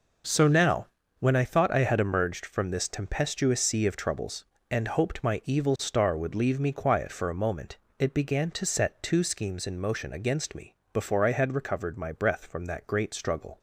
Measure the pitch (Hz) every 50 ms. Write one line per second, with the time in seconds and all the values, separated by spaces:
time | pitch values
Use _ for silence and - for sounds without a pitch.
0 | _ _ _ _ - - - - 156 147 151 160 175 151 82 - - _ _ _
1 | _ _ _ _ 123 131 131 127 127 - - 165 - - - 131 131 - 120 110
2 | 104 98 95 92 90 87 90 - - - - - 101 92 92 90 - - - -
3 | 101 - - - 147 - - - 139 131 123 - - - - 110 107 101 - -
4 | - - 76 62 57 - - - - _ _ _ _ _ 127 120 113 113 - -
5 | 165 170 - - - 120 107 - _ - 131 147 143 143 135 - - - - 120
6 | 107 95 82 80 82 82 87 104 120 127 131 135 139 143 139 - - 139 117 90
7 | - - - - 92 87 85 90 104 113 101 76 64 - - _ _ _ _ _
8 | 131 135 _ 147 143 139 139 139 156 170 - - 196 - - - 113 - _ _
9 | - - 165 170 180 - - - 110 98 92 90 - 101 92 90 92 104 113 -
10 | - 65 - - 110 120 135 156 - - - - - - _ _ _ _ _ 110
11 | - - - 101 101 117 120 135 135 131 131 139 - - - 87 98 85 82 95
12 | 82 82 78 _ 104 110 - - - - - 85 87 87 85 - _ - 104 104
13 | 110 - - - - 95 82 76 - - - _